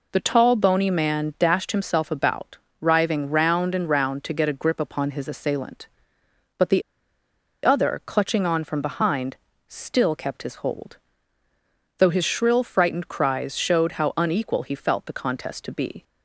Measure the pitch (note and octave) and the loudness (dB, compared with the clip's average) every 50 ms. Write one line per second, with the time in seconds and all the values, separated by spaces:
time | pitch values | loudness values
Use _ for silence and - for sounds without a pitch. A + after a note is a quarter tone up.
0 | _ _ - F#3+ _ - - A#3 A#3 B3 B3 G#3+ G3+ F#3+ F#3 F#3+ G3 G3 F#3 E3 | _ _ -4 -2 _ 2 4 4 6 6 4 4 2 2 2 2 2 0 0 0
1 | D#3 D3+ D3+ D3+ D3+ D3+ D3+ _ F3 E3 E3+ F#3+ - - - G3+ F#3+ - - D#3+ | 0 0 0 0 -2 -4 0 _ 2 2 2 0 -2 -4 -4 -4 -2 0 -2 -2
2 | D#3 - D#3+ C#3+ - C3 - - - _ - _ _ _ _ _ - D#3+ D#3+ D#3+ | 0 -2 -4 -2 0 -2 -2 -4 -12 _ -18 _ _ _ _ _ 0 2 4 4
3 | E3 D#3+ D#3+ D3 C#3+ C#3 D3+ D#3 D#3+ E3 E3+ F3 F3+ F3+ F3+ F#3 F3 D#3 D3+ C#3+ | 2 2 0 -2 -2 0 0 2 2 2 2 2 0 0 0 -2 0 2 2 2
4 | C3+ C3 C3+ C#3 - - D#3 D3+ D3+ D3+ C#3 C3+ - D#3+ D#3+ - D3+ _ - D3 | 2 0 -2 -6 -6 -6 -2 0 0 -2 -2 0 -2 -2 0 0 -4 _ -2 -2
5 | C#3+ C#3+ C3+ C#3 C3+ D3+ C#3+ - - D3+ C#3+ C#3 C3 - - _ - _ _ _ | -2 -2 -2 -4 -6 -6 -10 -6 -4 -2 -2 -2 -4 -8 -12 _ -20 _ _ _
6 | _ _ _ _ _ _ _ _ _ _ _ _ F#3 - - F#3+ - _ _ _ | _ _ _ _ _ _ _ _ _ _ _ _ 2 4 4 0 0 _ _ _
7 | _ _ _ _ _ _ _ _ _ _ _ _ - - C#4 B3 E3+ C#3 - D3 | _ _ _ _ _ _ _ _ _ _ _ _ 2 2 4 4 2 0 0 -4
8 | _ - - G#3+ G3 - - G#3 F#3 F3 E3 D#3+ D#3 - D#3+ D3 C#3+ D3 - - | _ 0 0 0 2 2 0 0 0 2 0 0 -2 -2 -4 -4 -4 -4 -2 0
9 | A3 G3 D3+ C3 B2+ C3 - _ _ _ _ _ _ _ - - - - - C4 | 0 0 2 0 -2 -6 -8 _ _ _ _ _ _ _ -18 -16 -14 -2 2 2
10 | A3 E3 D#3 - - C#3+ - - - B2+ - - - C3+ - - - - - _ | 2 2 0 -2 -4 -8 -8 -6 -10 -10 -10 -4 -4 -4 -4 -4 -10 -16 -18 _
11 | _ _ _ _ _ _ _ _ _ _ _ _ _ _ _ _ _ _ _ _ | _ _ _ _ _ _ _ _ _ _ _ _ _ _ _ _ _ _ _ _
12 | F#3+ F3+ D#3+ F#3 E3 - - - A3+ A#3 A#3+ B3 B3 - - F#3+ F3 F3 - F3 | 4 4 4 0 -2 -2 -2 0 2 2 2 2 0 0 2 2 2 2 2 -4
13 | F3+ _ - - D3+ C3+ C3 C3 C3 C#3 - - - - F3 E3 E3 E3 - - | -8 _ -2 0 0 0 0 -2 -4 -6 -6 -6 0 2 2 2 2 0 0 -2
14 | D#3 C#3+ - - E3+ E3 E3 G#3 A3 - - - C3 - C#3 - _ C#3+ C#3+ - | -2 -2 0 0 0 0 0 -2 -2 -2 -2 -4 -2 -4 -8 -4 _ -2 -2 -2
15 | _ - - - - C3 B2+ B2+ - F#2+ - - - - - - C3+ - - - | _ -8 -10 -6 -4 -4 -4 -4 -6 -10 -10 -8 -12 -10 -6 -6 -6 -6 -6 -12
16 | _ _ _ _ | _ _ _ _